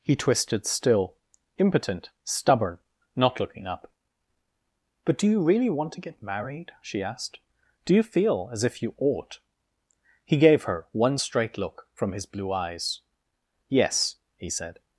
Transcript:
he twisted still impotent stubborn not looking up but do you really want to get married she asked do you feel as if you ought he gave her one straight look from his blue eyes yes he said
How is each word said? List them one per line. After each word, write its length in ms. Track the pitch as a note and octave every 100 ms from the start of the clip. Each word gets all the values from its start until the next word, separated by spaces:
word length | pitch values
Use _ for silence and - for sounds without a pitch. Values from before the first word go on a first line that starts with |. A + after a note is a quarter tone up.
he 120 | -
twisted 500 | C#3 - A#2+ - A2
still 500 | - - B2+ G#2+ F#2 _ _ _ _ -
impotent 520 | F#3+ D#3 - F2+ - _
stubborn 560 | - - - B2+ F#2+ F2 _ _ _
not 240 | - B2+ -
looking 280 | G3 - F#2+
up 240 | F2 - _ _ _ _ _ _ _ _ _ _ _
but 120 | - -
do 100 | G#3
you 140 | G#3+
really 280 | D#3+ A3 B3+
want 240 | D3 D3+
to 80 | -
get 200 | F3 -
married 500 | G#2 G2+ G#2+ D3 E3+ _
she 220 | - G#2+
asked 360 | F#2+ A#2+ - - _ _ _ _
do 80 | -
you 100 | G3
feel 460 | A3 E3+ G#3+ G#2+ G#2
as 120 | A2+
if 180 | A#2+ -
you 120 | A2+ -
ought 420 | C#3 B2 - - _ _ _ _ _ _ _ _
he 120 | _ D3
gave 260 | D#3 D3+
her 240 | - F2 -
one 260 | A2 B2
straight 420 | C#3 - B2 A2+ -
look 300 | F#2 - _
from 180 | - G#2
his 140 | F#2+
blue 260 | F#2+ G2+ F#2+
eyes 500 | F#2+ F2 E2+ - - _ _ _ _ _ _ _
yes 500 | C3 G2+ - - - _ _
he 120 | F2
said 300 | - E2+ E2+ _